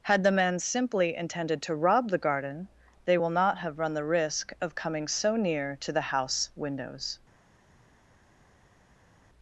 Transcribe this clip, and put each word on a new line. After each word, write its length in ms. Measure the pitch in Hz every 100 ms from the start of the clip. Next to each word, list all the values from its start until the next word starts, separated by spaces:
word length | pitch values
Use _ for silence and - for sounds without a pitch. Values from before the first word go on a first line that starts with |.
Had 180 | - 202
the 80 | 190
men 260 | 190 180 180
simply 560 | - 247 254 196 170
intended 460 | 160 170 175 160 156
to 120 | -
rob 340 | 151 170 226 240
the 80 | 180
garden, 520 | 156 139 139 147 185 _ _ _
they 120 | - 180
will 140 | 170
not 280 | 170 190 185
have 220 | 170 147
run 140 | 160
the 100 | 151 147
risk 480 | 170 156 - - -
of 140 | 175 -
coming 320 | 165 156 151
so 280 | - 214 226
near 400 | 190 151 139 139
to 100 | -
the 100 | 151
house 500 | 139 135 131 - - -
windows. 640 | 147 135 123 139 - - _ _ _ _ _ _ _ _ _ _ _ _ _ _ _ _ _ _ _ _ _ _